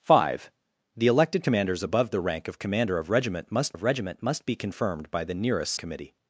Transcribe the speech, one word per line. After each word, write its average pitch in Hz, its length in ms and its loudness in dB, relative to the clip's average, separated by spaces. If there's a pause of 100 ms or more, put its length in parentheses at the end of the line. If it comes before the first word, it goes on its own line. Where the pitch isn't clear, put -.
Five, 85 480 4 (480)
The 113 80 2
elected 156 380 4
commanders 95 420 2
above 113 260 0
the 98 120 -2
rank 85 260 -4
of 92 100 -10
commander 101 400 -2
of 80 120 -4
regiment 107 420 -2
must 123 240 -2
of 85 120 -10
regiment 113 400 -2
must 131 220 -4
be 123 100 -2
confirmed 95 560 -6
by 85 140 -4
the 87 100 -6
nearest 98 400 -2
Committee. 80 400 -12 (160)